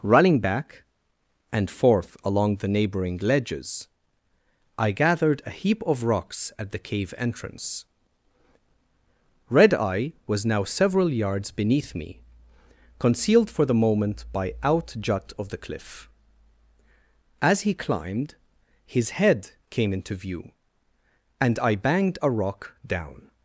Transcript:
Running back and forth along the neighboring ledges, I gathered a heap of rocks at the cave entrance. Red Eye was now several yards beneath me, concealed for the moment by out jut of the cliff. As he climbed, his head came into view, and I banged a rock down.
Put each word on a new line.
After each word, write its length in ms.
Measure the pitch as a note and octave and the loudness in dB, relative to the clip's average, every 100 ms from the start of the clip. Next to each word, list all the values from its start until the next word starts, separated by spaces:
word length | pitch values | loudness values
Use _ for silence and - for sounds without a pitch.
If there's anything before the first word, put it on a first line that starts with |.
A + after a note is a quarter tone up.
Running 360 | G#2 A#2+ F#3 C#3 | 6 6 6 4
back 440 | G2 G#2+ - - _ _ _ _ _ _ _ | 2 -2 -6 -20 _ _ _ _ _ _ _
and 160 | A2 F#2+ | -4 -4
forth 480 | - B2+ G2+ - - | 2 4 4 0 -8
along 340 | - G2+ G#2 G2+ | -2 0 0 -2
the 100 | G2 | -2
neighboring 520 | G#2 G#2 G2 F2+ F2+ | 0 0 -2 -4 -2
ledges, 680 | G2+ C#3+ A#2+ C#2+ B1+ - - _ _ _ _ _ _ _ _ | 0 0 -2 -10 -8 -10 -12 _ _ _ _ _ _ _ _
I 140 | - A2 | -2 -2
gathered 540 | G2+ D#3 E3+ D#3 C#3+ | 2 2 4 2 0
a 60 | - | -4
heap 320 | - F#3+ A3 | -4 -2 0
of 200 | - C3+ | 0 0
rocks 500 | A#2 G2+ - - - - | 0 0 -2 -10 -10 -8
at 140 | G2+ | -10
the 60 | G#2 | -10
cave 360 | - G#2 F#2+ - | -6 -4 -4 -4
entrance. 680 | B2 A2+ - - - - - _ _ _ _ _ _ _ _ _ _ _ _ _ _ _ _ | -6 -4 -12 -10 -10 -10 -12 _ _ _ _ _ _ _ _ _ _ _ _ _ _ _ _
Red 240 | B2+ G#3+ | 6 6
Eye 400 | E3+ G#2 F#2+ C#3+ - - | 6 0 -2 -4 -8 -2
was 180 | G#2 | 0
now 180 | A2 G#2+ | 2 0
several 460 | G2 - G3 F#3+ F3 | 0 0 2 4 2
yards 400 | B2 G2+ G2 G#2 | 0 0 -2 -6
beneath 460 | - G#2 C#3+ - | -2 0 0 -2
me, 240 | - F2 - - - - - _ _ _ - | -10 -10 -16 -20 -20 -20 -20 _ _ _ 0
concealed 500 | B2 A#2+ - A3+ A3 | 2 2 4 4 4
for 160 | - | 0
the 80 | C#3 | 2
moment 520 | A2+ A2+ G#2 G#2 G2+ - | 4 4 2 0 -4 -6
by 220 | G2 F#2+ - | -4 -4 -2
out 340 | C#3 E3 D#3+ A#2 | 0 0 -2 -8
jut 340 | G#2 G2 - - | -4 -4 -4 -12
of 100 | G2 | -10
the 80 | - | -10
cliff. 540 | - D2+ - - - _ _ _ _ _ _ _ _ _ _ _ _ _ | -10 -12 -12 -18 -20 _ _ _ _ _ _ _ _ _ _ _ _ _
As 200 | D3 G3 | 2 2
he 120 | G#3 | 0
climbed, 640 | F#3+ - G2+ E2 G#2 D3 - _ _ _ _ | -2 -4 -4 -2 -6 -6 -10 _ _ _ _
his 240 | _ B2+ A2+ | _ -2 -2
head 420 | - G3+ B2 - _ _ | 2 2 2 -4 _ _
came 240 | - G#2+ | -2 -2
into 200 | F#2+ - | -2 -6
view, 360 | G2 F#2+ F2 - _ _ _ _ _ _ _ _ _ | -8 -6 -8 -10 _ _ _ _ _ _ _ _ _
and 180 | B2+ A2+ | 0 2
I 160 | B2 G#2+ | 0 2
banged 420 | C3 F3+ F#3+ F3 | 0 2 0 0
a 80 | D3 | -2
rock 440 | A2+ F#2+ - - _ - | 0 -2 -4 -18 _ -6
down. 440 | F2+ D2+ B1 - _ | -6 -6 -16 -20 _